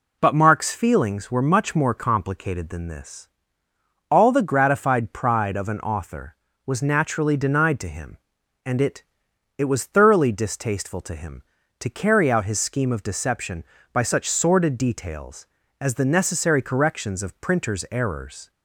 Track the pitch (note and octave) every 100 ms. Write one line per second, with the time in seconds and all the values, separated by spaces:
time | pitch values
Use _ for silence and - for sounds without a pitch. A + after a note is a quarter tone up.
0 | _ _ D#3 D3 D#3 D#3 - - A#3 A#3
1 | A2 G2+ - B2 C#3 G3 - D#3+ C3 A2+
2 | B2 A2+ F#2 F#2+ G2 F2+ E2 F2 E2+ D2+
3 | C2+ - - _ _ _ _ _ _ _
4 | _ D#3+ A3+ C4 F#3+ C3+ C#3 C#3 C#3 B2
5 | A2+ - B2+ A#2 G2+ G2 G2+ G#2+ - G#2
6 | F2 D2 C2 _ _ _ - B2+ C#3+ D3
7 | D#3 - D3+ D3 C3+ D3 D#3+ C#3 F2+ D2+
8 | C2+ - _ _ _ _ C3 B2+ C#3 -
9 | _ _ _ _ _ - C#3 C3 - G3+
10 | G#3+ G3+ C3+ G#2 A2 - A#2 G2+ - F#2
11 | - D#2+ E2 C2 _ _ _ _ A#2+ -
12 | G3+ A3 D3 A#2 G2+ G#2 - C#3+ C3 A#2
13 | G#2 - C3 A#2+ - E2+ - _ _ -
14 | - D#3 - - E3+ F#3 E3+ A#2+ B2+ G#2+
15 | F2 D#2 C2 - - _ _ _ C#3 A#2+
16 | C3+ F3 F#3 E3+ E3+ D3 - C3 D3+ -
17 | A2 F#2 F#2+ _ - F3+ A#2+ G2 - A#2+
18 | A#2 D2 C#2 - - _